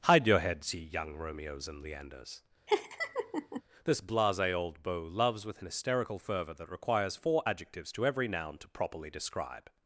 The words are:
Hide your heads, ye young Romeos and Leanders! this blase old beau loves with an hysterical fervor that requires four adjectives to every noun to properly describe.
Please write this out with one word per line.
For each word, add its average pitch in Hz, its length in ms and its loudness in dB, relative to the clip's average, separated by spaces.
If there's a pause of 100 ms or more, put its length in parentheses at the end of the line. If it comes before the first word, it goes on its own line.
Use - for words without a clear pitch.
Hide 165 200 10
your 104 140 10
heads, 82 340 -2
ye 87 80 -6
young 78 340 -4
Romeos 76 520 -6
and 76 160 -10
Leanders! 71 580 -12 (1400)
this 156 160 2
blase 98 540 2
old 87 300 -2
beau 87 180 -2
loves 104 420 0
with 107 140 -8
an 95 80 -10
hysterical 113 540 -2
fervor 87 340 -4
that 82 160 -12
requires 98 460 0
four 160 300 2
adjectives 92 480 -4
to 110 120 0
every 131 220 0
noun 82 300 -4
to - 100 -16
properly 80 420 -4
describe. - 600 -6 (140)